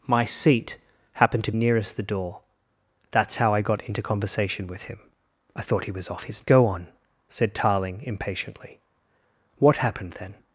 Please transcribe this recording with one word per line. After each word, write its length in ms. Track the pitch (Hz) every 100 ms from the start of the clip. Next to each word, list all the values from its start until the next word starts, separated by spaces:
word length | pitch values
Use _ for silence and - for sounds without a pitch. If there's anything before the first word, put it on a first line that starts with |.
| -
My 180 | 120
seat 520 | 117 - 160 120 - - _ _ _
happened 300 | - 117 113
to 60 | 107
nearest 420 | 110 117 117 104 -
the 60 |
door, 400 | 98 98 90 90 _ _ _ _ _ _ _
that's 260 | 120 104 -
how 160 | 113
I 80 | 104
got 200 | 104 107
into 200 | - 107
conversation 640 | - 104 101 - 101 - 92
with 180 | 90
him. 160 | - 98 _ _ _ _ _ -
I 60 |
thought 240 | - 104 -
he 60 |
was 180 | 95 87
off 140 | 90
his 220 | - -
go 260 | - 131 117
on," 200 | 87 87 _ _ _ _
said 260 | - 110
Tarling 480 | - 110 98 92 92
impatiently. 760 | 131 101 - 92 - - - - _ _ _ _ _ _ _ _
"What 200 | 139 -
happened 360 | 123 - 90
then?" 220 | 85 90 - _